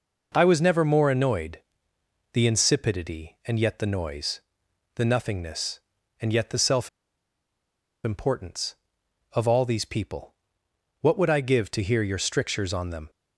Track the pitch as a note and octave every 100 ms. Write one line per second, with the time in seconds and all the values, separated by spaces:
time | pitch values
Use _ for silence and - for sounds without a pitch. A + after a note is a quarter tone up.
0 | _ _ _ - F3+ D#3+ F3 E3 D3+ D3+
1 | C#3+ C3 C3+ G2 D#2+ - _ _ _ _
2 | _ _ _ A#2+ A#2 A2 - C#3+ A#2+ F#2
3 | F2 D#2+ D#2+ _ - A2+ A2 - G#2+ G2
4 | E2 D2 - - _ _ _ _ _ -
5 | A#2 B2 - G2 E2 D#2 - - _ _
6 | _ _ A2+ A2+ - B2+ - C3 - _
7 | _ _ _ _ _ _ _ _ _ _
8 | A2+ G2+ C3+ B2+ F2 - - - _ _
9 | _ _ _ B2 A2+ A#2+ B2 A2+ - A2+
10 | F#2 D2 - _ _ _ _ _ _ _
11 | D3 E3 E3 D3 B2+ B2+ G2+ - F#2+ A#2
12 | G2+ F#2+ - - - - F#2+ F#2 F2+ E2
13 | D#2 _ _